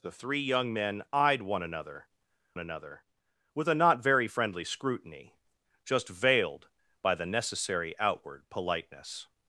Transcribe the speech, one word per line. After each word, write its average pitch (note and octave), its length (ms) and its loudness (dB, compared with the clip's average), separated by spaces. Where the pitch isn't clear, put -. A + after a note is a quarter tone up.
The F2+ 100 -8
three C#3 280 -6
young B2+ 340 0
men G#2 300 -2
eyed C#3+ 280 4
one F#2+ 200 -2
another D#2 460 -8
another D#2 460 -10
with D#3+ 140 0
a D#3+ 60 4
not D#3 280 6
very C3 260 6
friendly G2+ 380 -2
scrutiny, E2 720 -6
just B2+ 240 0
veiled F2+ 600 2
by F#2 120 4
the E2+ 120 -4
necessary F#2 720 -4
outward E2+ 500 -4
politeness. E2+ 760 -6